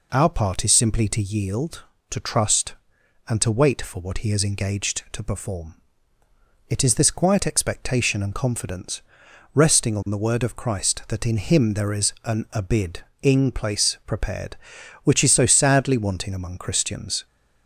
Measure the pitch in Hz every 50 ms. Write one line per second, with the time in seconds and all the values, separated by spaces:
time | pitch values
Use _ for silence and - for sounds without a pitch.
0 | _ _ - 131 156 170 - - 110 95 90 - - 104 - - 123 110 101 110
1 | 110 101 - 113 101 95 104 107 101 95 98 113 156 170 - - - _ _ _
2 | _ _ - - - - - 120 107 - - - - - - - _ _ _ _
3 | _ _ _ _ _ - 117 107 - 120 107 113 151 143 113 - - - - -
4 | 82 92 95 - - 104 104 101 101 101 98 98 101 98 101 101 - - - -
5 | - - - - 107 - 104 - - - 98 87 82 80 - _ _ _ _ _
6 | _ _ _ _ _ _ _ _ _ _ _ _ _ _ 120 - - 127 - -
7 | - - - - 170 185 202 185 - 156 - - - 117 101 - _ - 127 123
8 | 110 - - 104 98 101 98 - - 123 117 - - 98 90 90 - - - -
9 | _ _ _ _ - - - - - _ _ 131 156 156 - - - 120 107 104
10 | 95 101 107 101 107 113 117 117 123 110 - - - 127 104 92 - - - -
11 | - - 110 101 - 117 113 104 - - 175 160 120 107 101 104 104 101 104 104
12 | 101 - - - - 120 110 110 - - - 113 95 - 120 110 95 85 85 -
13 | - _ _ _ - 143 135 135 135 127 - - - 107 104 - - - - -
14 | _ - 110 104 - - 95 95 - - - - - - - - - - - -
15 | _ 151 131 - - 123 - - 131 113 - - 151 139 139 139 131 - 135 117
16 | 104 101 95 90 - 92 95 92 90 85 90 - - - 92 - - - 101 -
17 | - 98 - - - _ _ _ _ _ _ _ _